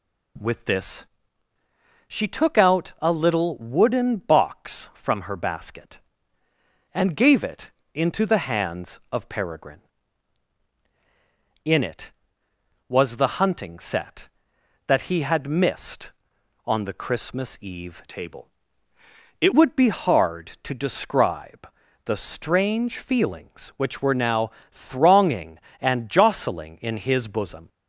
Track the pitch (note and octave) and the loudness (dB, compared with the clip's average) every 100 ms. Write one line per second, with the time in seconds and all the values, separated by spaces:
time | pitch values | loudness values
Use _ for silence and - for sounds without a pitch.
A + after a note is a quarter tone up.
0 | _ _ _ - G#2+ A#2 - F#2+ - - | _ _ _ -6 -4 -4 -2 -2 -2 -16
1 | - _ _ _ _ _ _ _ _ _ | -20 _ _ _ _ _ _ _ _ _
2 | _ - G#3 - D#4+ A#3+ F#3 F#3 - - | _ -6 -6 0 2 6 6 4 -2 -2
3 | E3 E3 E3 E3 E3+ C#3 A2+ C3+ A3+ B3+ | 0 2 2 2 -2 -4 -4 2 2 2
4 | B3 G#3+ - D3+ E2 - - - - _ | 0 -2 4 4 4 -6 -14 -14 -16 _
5 | - G#2 F#2+ G2 F#2 E2 - - - - | -4 -4 -4 -6 -6 -6 -12 -20 -20 -20
6 | _ _ _ _ _ _ _ _ _ - | _ _ _ _ _ _ _ _ _ -2
7 | F#3 D3+ C4+ C#4+ F#2 D2+ - _ _ D3 | -2 4 4 4 0 -10 -20 _ _ -2
8 | E3 - G#3+ G#3+ C3 A2 F2+ F2 F2+ - | -2 0 0 0 0 -2 -2 -6 -12 -16
9 | _ A#2 - - F2+ D#2+ D2+ D2 _ _ | _ -8 -6 -6 -6 -6 -14 -20 _ _
10 | _ _ _ _ _ _ _ _ _ _ | _ _ _ _ _ _ _ _ _ _
11 | _ _ _ _ _ _ D#3 D#3+ F#2 - | _ _ _ _ _ _ 0 0 0 -8
12 | - _ _ _ _ _ _ _ _ B2+ | -18 _ _ _ _ _ _ _ _ 2
13 | C3 A2+ C3+ - G3 F3 F2+ E2+ - F2 | 2 0 -2 0 -2 -2 -10 -14 -6 -6
14 | E2+ - - _ _ _ _ _ - C3+ | -6 -18 -20 _ _ _ _ _ 0 0
15 | - F3+ C#3 D#3+ C3+ D#3+ F3+ - - - | 0 -4 0 -2 -2 0 0 -2 -14 -16
16 | - _ _ _ _ _ - A2 G2 - | -18 _ _ _ _ _ -2 -2 -2 -8
17 | - A#2+ - B2+ B2+ - G2 F2+ F2 E2+ | -6 -6 -4 -8 -8 -10 -12 -10 -12 -14
18 | - - E2+ D2 - _ _ _ _ _ | -16 -12 -12 -12 -20 _ _ _ _ _
19 | _ - _ _ F3 A#3 D#4+ - B3 - | _ -20 _ _ 4 6 4 4 2 2
20 | - C3+ F2+ E2 E2+ - - B2+ C3+ - | 2 4 4 -2 -16 -16 -10 -6 -6 -6
21 | - C#3 G#2 D#2 - - - _ _ _ | -2 4 4 2 -12 -20 -20 _ _ _
22 | - G#2+ - - D#3 F3+ G3+ A3 A#3+ - | -6 -6 -6 -10 0 0 2 -2 -4 -6
23 | - B3 C#3 E2 - - - - C3+ - | -2 0 0 -4 -16 -18 -18 -6 -6 -2
24 | C#3 C3 A#2+ A2+ A2+ - _ - - C3 | 0 2 2 0 -2 -6 _ -20 -12 4
25 | D#3+ G3 F#3+ G#2 D#2+ D#2+ - _ C3 B2 | 6 8 6 0 -8 -18 -20 _ -2 -2
26 | A2 F3 A3 - - F2 D#2 D#2+ A#2 A2 | 2 4 6 4 -6 -6 -10 -8 -6 -6
27 | B2+ C3 A2+ G#2 G2 E2 E2+ _ | 0 -2 0 -6 -6 -10 -20 _